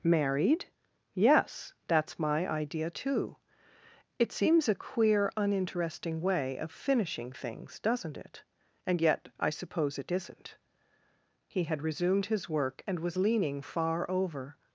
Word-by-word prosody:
"Married? 160 - +3 0.5
Yes, - - +4
that's 155 -2 +2
my 155 +2 0
idea, 155 +1 -2
too. 275 +10 -2 0.8
It - - +2
seems 325 -3 +4
a 215 - +4
queer 210 -2 +2
uninteresting 175 -5 -1
way 165 -8 0
of 160 - -6
finishing 180 - -1
things, 125 -3 -9
doesn't 220 -9 -1
it, - - -15 0.4
and 175 -2 +1
yet 160 -2 +3
I - - +2
suppose 150 -3 -3
it 140 - -7
isn't." 180 0 -5 0.9
He 185 -4 0
had 155 -2 -3
resumed 180 +5 +1
his 215 -5 -1
work 140 -5 -1
and 180 -4 -1
was 175 +2 -3
leaning 185 -9 +1
far 165 +3 -2
over 160 -7 -3
170 Hz, 135 wpm, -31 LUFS, 155-195 Hz, 0.9 s, Yes